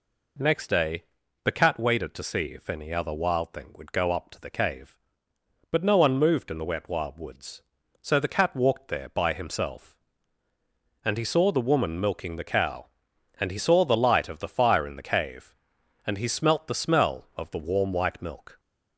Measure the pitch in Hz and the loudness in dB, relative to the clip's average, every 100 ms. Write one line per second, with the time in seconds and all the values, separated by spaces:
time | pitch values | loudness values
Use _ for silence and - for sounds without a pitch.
0 | _ _ _ - 143 156 - 92 80 85 | _ _ _ -2 0 0 0 0 2 -4
1 | _ _ _ _ - - 165 - 117 117 | _ _ _ _ -4 4 2 4 0 0
2 | 80 - - 101 73 - - 78 76 85 | -2 -8 -6 -4 -4 -8 -8 -8 -4 -4
3 | 78 78 85 85 82 - 69 73 78 92 | -2 -2 0 0 -2 -10 -16 -20 -6 0
4 | 90 85 _ - 69 - 98 65 67 _ | 0 0 _ -18 -12 -2 -2 -4 -16 _
5 | _ _ _ _ _ _ _ 160 196 202 | _ _ _ _ _ _ _ -2 2 6
6 | 147 131 156 151 - 80 80 82 - 85 | 6 6 4 2 -2 -6 -4 -4 -2 -4
7 | 76 76 76 62 - - _ _ _ _ | -4 -8 -14 -12 -18 -18 _ _ _ _
8 | - 147 131 - 185 135 131 - - 71 | 0 0 2 0 0 4 2 2 -6 -8
9 | 65 - 85 80 85 - 80 58 _ _ | -6 -2 0 -2 -6 -4 -4 -6 _ _
10 | _ _ _ _ _ _ _ _ _ _ | _ _ _ _ _ _ _ _ _ _
11 | 110 104 113 170 196 147 120 143 92 85 | -4 -4 0 2 2 0 0 0 0 -2
12 | 104 90 87 82 - 110 80 64 - _ | -2 -2 -8 -8 -2 0 0 -4 -16 _
13 | _ _ _ _ 98 98 - 175 160 113 | _ _ _ _ -6 -4 4 4 6 4
14 | 123 95 76 78 - - 120 92 71 67 | 4 2 0 -8 -6 0 4 4 0 -10
15 | - 101 71 64 - _ _ _ _ _ | -2 -2 -2 -10 -20 _ _ _ _ _
16 | - 98 117 - 156 156 - 117 - 160 | -8 -6 -6 0 2 0 -2 -6 0 2
17 | 90 65 - - 82 85 78 95 98 90 | 2 -2 -12 -10 -8 -6 -2 0 0 0
18 | 90 - 87 73 - - _ _ _ | -2 -4 -10 -10 -18 -20 _ _ _